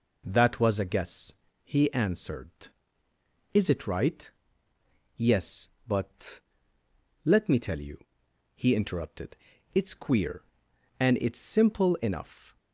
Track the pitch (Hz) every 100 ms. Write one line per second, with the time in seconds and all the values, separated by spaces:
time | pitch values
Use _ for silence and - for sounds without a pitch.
0 | _ _ 95 98 120 - 113 104 92 98
1 | 90 - - - _ _ _ 143 147 131
2 | 101 87 - 73 76 _ - _ _ _
3 | _ _ _ _ _ 208 180 - - 90
4 | 120 - - _ _ _ _ _ _ _
5 | _ - 117 101 - - - _ - 98
6 | 95 _ - - _ _ _ _ _ _
7 | _ _ 151 208 214 131 - 76 71 76
8 | _ _ _ _ _ _ 127 107 101 87
9 | 78 - - - _ _ _ 196 196 -
10 | - 120 78 - _ _ _ _ _ _
11 | 131 127 120 - - - 220 214 185 170
12 | 110 87 - - - _ _